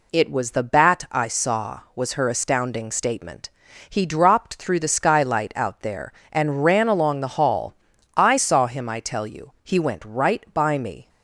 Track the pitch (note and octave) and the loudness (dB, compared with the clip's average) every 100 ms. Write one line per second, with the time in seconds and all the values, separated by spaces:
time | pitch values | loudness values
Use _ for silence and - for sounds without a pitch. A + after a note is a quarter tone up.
0 | _ E3 D3+ C#3 A#2+ C3 B2 D3+ E3 F3+ | _ 0 2 0 -2 -4 2 6 6 4
1 | - B2+ A#2 - B2+ A2 G#2 - - - | -4 -4 -4 -4 -2 -2 -4 -12 -14 -6
2 | B2+ - B2+ A#2 - C3 B2+ A2+ A2 - | -6 -2 -2 -2 0 0 0 -6 -8 -4
3 | B2 A2+ E2+ C2+ - _ _ - - G#3 | -4 -6 -10 -16 -18 _ _ -20 -6 -4
4 | F3 D#3 F3 A3+ _ - - F3 D3+ - | -2 4 6 6 _ -12 -2 -2 0 0
5 | E3 D3+ C3 A#2 G#2+ - A2 - A2 F#2+ | 4 4 2 -2 -4 -4 -4 -4 -8 -8
6 | C2+ _ _ - D3+ C#3 D#3 G3 A3+ G3 | -12 _ _ -2 -2 2 2 4 2 2
7 | D3+ C#3 C3+ - C#3+ G2+ A1+ _ _ _ | 0 -2 -4 0 0 0 -6 _ _ _
8 | _ - G3+ C4+ - D3 B2 C3 A#2+ A2+ | _ 2 4 4 2 2 2 -4 -8 -8
9 | - A2+ G#2+ C#2 - _ - F#3 D3+ G2+ | -6 -6 -8 -12 -18 _ -2 0 0 -4
10 | A2 A2+ D3+ A3+ - - D3+ D3 A2+ E2+ | -8 -2 0 0 -4 -2 0 0 -4 -10
11 | - _ | -20 _